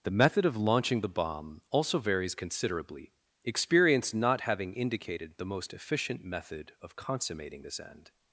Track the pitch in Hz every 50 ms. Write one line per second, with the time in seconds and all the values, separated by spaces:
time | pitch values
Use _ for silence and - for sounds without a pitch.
0 | _ 95 95 104 131 156 - 208 185 170 117 110 107 107 113 127 120 - 127 113
1 | 101 98 87 92 82 80 78 76 76 78 76 78 _ _ - 143 156 - - 160
2 | 113 104 98 92 92 92 - - 92 85 - - - 113 90 82 76 - 76 69
3 | - - _ _ _ _ _ _ _ 123 113 - - _ 170 170 185 165 139 127
4 | - - - 110 117 120 131 117 - 117 107 95 98 92 98 120 123 123 117 104
5 | - - 87 85 82 80 80 - 92 92 98 92 85 - - - - - 156 147
6 | - - 120 - - 90 90 87 - - 82 76 76 - - _ - 85 - -
7 | - - 135 123 - - 85 78 76 73 73 71 71 71 - - - - - 76
8 | 78 - _ _ _ _